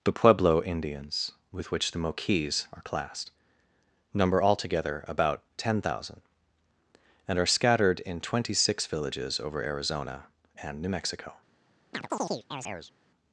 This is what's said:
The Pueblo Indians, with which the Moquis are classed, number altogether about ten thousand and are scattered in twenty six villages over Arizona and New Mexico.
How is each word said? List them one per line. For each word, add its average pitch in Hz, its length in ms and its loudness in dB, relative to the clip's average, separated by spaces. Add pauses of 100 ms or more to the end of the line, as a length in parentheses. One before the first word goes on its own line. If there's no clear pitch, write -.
The 101 80 4
Pueblo 92 520 8
Indians, 76 680 -6 (180)
with 92 180 -8
which - 220 -2
the 85 80 -6
Moquis 80 720 -2
are - 80 -16
classed, - 480 -8 (880)
number 92 260 4
altogether 82 680 2
about 78 360 0 (140)
ten 110 220 0
thousand 78 420 -6 (1040)
and 92 100 0
are 90 80 4
scattered 110 540 4
in 87 200 -6
twenty 117 360 -2
six - 320 0
villages 67 520 -4
over 76 220 -6
Arizona 71 640 -4 (360)
and 73 200 -8
New 90 80 -2
Mexico. - 460 -6 (2000)